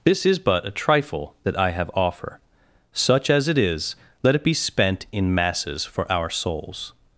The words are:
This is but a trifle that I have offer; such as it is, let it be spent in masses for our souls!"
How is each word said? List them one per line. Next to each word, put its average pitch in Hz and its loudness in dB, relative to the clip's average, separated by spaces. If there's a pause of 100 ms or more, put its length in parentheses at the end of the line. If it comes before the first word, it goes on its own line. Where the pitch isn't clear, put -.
This 190 2
is 185 4
but 90 0
a 104 -8
trifle 135 -2
that - -2
I 95 2
have 87 -4
offer; - -2 (540)
such - 2
as 143 2
it 156 2
is, 85 0 (280)
let 131 6
it 147 -2
be 160 2
spent - 0
in 95 0
masses 85 -2
for - -6
our 85 0
souls!" - -8 (240)